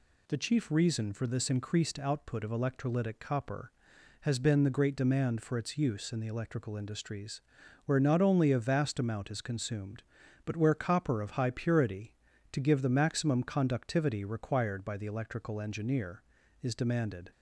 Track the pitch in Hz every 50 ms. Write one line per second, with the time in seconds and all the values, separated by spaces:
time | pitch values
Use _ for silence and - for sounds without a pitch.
0 | _ _ _ _ _ - 151 135 - - 233 226 - - 151 156 175 175 147 -
1 | 110 104 101 - 131 120 123 131 - - 135 127 - - - 170 156 - - -
2 | 135 139 147 143 _ - - 110 104 107 117 117 123 131 127 - - 127 117 123
3 | 113 113 110 _ - - 143 143 - - 101 98 - - _ _ _ _ - -
4 | - - _ _ - 151 139 123 127 151 147 143 143 139 127 139 143 143 139 -
5 | 131 127 135 135 135 123 117 110 - - 127 117 113 - - 147 151 131 101 98
6 | - - 123 113 110 110 107 117 110 - - 120 - 113 104 104 104 101 104 -
7 | - - 110 101 101 107 - - _ _ _ - - - - _ _ - 139 135
8 | 135 143 156 175 196 196 190 180 160 143 135 123 110 131 135 143 147 - - -
9 | 127 117 110 104 101 - 104 - - - 120 110 - - 120 104 98 98 110 120
10 | _ _ _ - - - - _ _ - - 165 160 156 151 - - - 175 180
11 | - - 127 107 104 104 - - 127 127 127 - - 170 170 160 135 107 95 95
12 | 110 - _ _ _ _ _ _ _ _ - 147 131 147 151 135 131 127 123 139
13 | 151 160 - - - 151 131 123 120 - - 147 135 127 123 113 - - - 170
14 | 156 147 113 101 98 98 113 113 - - 143 131 117 104 98 95 95 110 104 98
15 | 107 104 104 113 110 _ - 117 - - 107 104 107 107 101 110 104 120 135 135
16 | 101 87 90 - _ _ _ _ _ _ _ _ - 123 113 - 127 117 120 120
17 | 113 104 95 87 87 - _ _